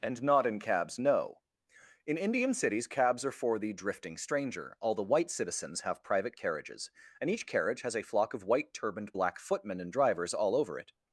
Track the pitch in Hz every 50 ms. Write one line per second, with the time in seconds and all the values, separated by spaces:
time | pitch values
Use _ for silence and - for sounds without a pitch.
0 | - 120 127 113 135 143 143 139 123 120 107 104 - 113 101 87 85 80 - -
1 | 127 143 131 92 65 - - _ _ _ _ _ _ _ _ - - - - _
2 | _ 156 151 165 190 214 240 254 247 269 254 - - 120 104 113 120 - - 139
3 | 127 123 123 120 123 135 123 - - 117 113 107 104 107 104 87 92 101 92 -
4 | - 87 82 - - - 147 143 143 127 - 90 71 64 - _ - 113 110 110
5 | 101 98 135 160 170 - - - 120 87 - - - 73 85 - - 95 90 -
6 | _ - 104 98 98 123 - - - 92 80 73 - - - - - - _ -
7 | - - _ - 131 156 214 233 - - - 101 80 95 127 - - 123 110 110
8 | 98 - - 104 107 - - 113 95 95 117 143 151 _ - - - 107 90 104
9 | 104 104 - 95 92 87 - - - - 196 190 - 104 92 90 90 87 87 131
10 | 139 123 98 82 87 82 - - 107 98 107 139 147 98 73 64 - - _ _
11 | _ _